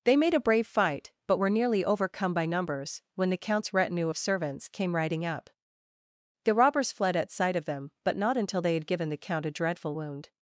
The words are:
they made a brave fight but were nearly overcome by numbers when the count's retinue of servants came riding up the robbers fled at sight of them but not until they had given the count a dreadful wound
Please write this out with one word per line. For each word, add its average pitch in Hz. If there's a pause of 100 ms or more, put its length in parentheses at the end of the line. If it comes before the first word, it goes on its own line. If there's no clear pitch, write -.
they 262
made 320
a 311
brave 226
fight 175 (160)
but 185
were 196
nearly 220
overcome 190
by 165
numbers 160 (140)
when 185
the 185
count's 214
retinue 175
of 160
servants 170
came 180
riding 160
up 165 (960)
the 214
robbers 269
fled 185
at -
sight 185
of 156
them 143 (140)
but 185
not 220
until 202
they 170
had 156
given 170
the 151
count 160
a 151
dreadful 165
wound 147 (200)